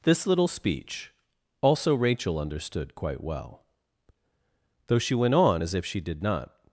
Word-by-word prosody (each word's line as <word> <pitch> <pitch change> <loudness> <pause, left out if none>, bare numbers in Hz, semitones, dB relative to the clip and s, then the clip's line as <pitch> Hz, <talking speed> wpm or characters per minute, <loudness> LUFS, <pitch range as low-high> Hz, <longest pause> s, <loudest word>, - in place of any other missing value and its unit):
This 165 0 +4
little 180 -2 +4
speech, 100 - -5 0.5
also, 150 +3 +4
Rachel 120 - +1
understood 75 0 -7
quite - - -6
well, - - -9 1.2
though 120 - +4
she 120 +3 0
went 120 +1 +3
on 170 - +5
as 85 +3 -3
if 90 -1 -2
she 100 - -4
did 85 -1 -7
not. 100 -11 -3
120 Hz, 150 wpm, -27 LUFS, -, 1.2 s, on